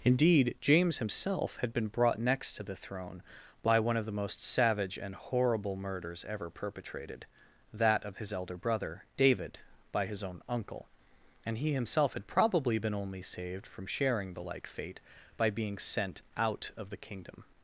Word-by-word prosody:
Indeed, 130 +1 +6
James 165 +2 +5
himself 180 - +2
had 120 -2 -2
been 120 -4 0
brought 120 +1 +2
next 125 +3 +1
to - - -7
the 100 -1 -8
throne 90 -1 -10 0.4
by 115 0 +6
one 115 +1 +1
of 110 -1 -2
the - - -4
most 100 -1 -1
savage 105 -6 +3
and 100 -1 -8
horrible 110 -2 0
murders 95 -3 -6
ever 105 -5 -6
perpetrated - - -9 0.5
that 110 -1 +3
of 105 -2 -9
his 105 -1 -2
elder 90 -3 -5
brother, 115 +4 -3
David, 135 -2 +3 0.3
by - - 0
his 105 -1 -4
own 90 -2 -8
uncle; 120 -3 -5 0.6
and 115 0 -3
he 150 +2 0
himself 135 +2 +3
had 100 - -7
probably 145 - +3
been 110 -1 -2
only 95 -2 -6
saved 90 +1 -3
from 95 - -12
sharing 110 -6 0
the 90 - -9
like 90 0 -8
fate - - -9 0.3
by 110 -1 +3
being 105 -2 -4
sent - - +2
out 110 -1 -1
of 105 -3 -9
the 105 - -9
kingdom. 95 -5 -13
110 Hz, 175 wpm, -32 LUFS, 95-120 Hz, 0.6 s, Indeed